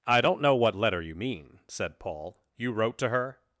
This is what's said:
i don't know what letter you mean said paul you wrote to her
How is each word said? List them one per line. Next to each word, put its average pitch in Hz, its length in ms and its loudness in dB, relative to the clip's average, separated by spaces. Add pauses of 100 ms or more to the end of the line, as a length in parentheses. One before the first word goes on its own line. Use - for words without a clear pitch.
i 120 140 4
don't 151 200 2
know 143 140 6
what 117 200 4
letter 98 260 0
you 82 140 -8
mean 87 520 -8
said - 320 -6
paul 82 380 -10 (200)
you 123 140 -4
wrote 110 280 0
to 127 100 0
her 127 300 -2 (200)